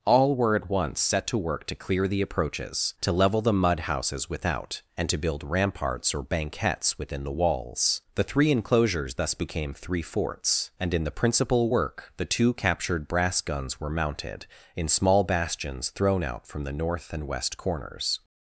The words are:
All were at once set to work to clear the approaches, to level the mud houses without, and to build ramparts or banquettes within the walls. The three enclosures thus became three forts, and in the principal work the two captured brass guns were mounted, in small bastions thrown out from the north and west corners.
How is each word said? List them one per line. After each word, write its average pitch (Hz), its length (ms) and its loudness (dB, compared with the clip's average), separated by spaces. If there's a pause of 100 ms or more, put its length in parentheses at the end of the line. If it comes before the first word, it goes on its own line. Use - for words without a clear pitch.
All 131 320 6
were 117 200 4
at 92 120 0
once 90 320 0
set - 280 0
to 123 100 0
work 80 300 -2
to - 80 -6
clear 95 320 0
the 98 160 0
approaches, - 760 -2
to 101 100 0
level 98 320 4
the 110 100 4
mud 90 280 4
houses 69 460 -4
without, 76 540 -4 (160)
and 85 140 -2
to 85 60 0
build 76 260 -2
ramparts 76 720 0
or 73 80 -4
banquettes 78 720 -2
within 71 260 -6
the 69 80 -4
walls. 71 720 -2 (140)
The 101 80 2
three 147 260 2
enclosures 107 640 2
thus 80 220 -2
became 78 400 -4
three 87 260 -4
forts, - 760 -2
and 90 120 0
in 82 120 0
the 76 80 -2
principal 120 580 2
work 110 480 -2
the 90 100 -2
two 120 280 4
captured 85 560 0
brass 90 320 2
guns 69 400 -4
were 76 80 -4
mounted, 73 580 -4 (300)
in 82 100 -2
small 95 380 4
bastions 82 640 -2
thrown 98 340 2
out 60 240 -6
from 73 160 -6
the 69 100 -2
north 82 400 -2
and 78 140 -4
west 65 300 -4
corners. 65 640 -4 (220)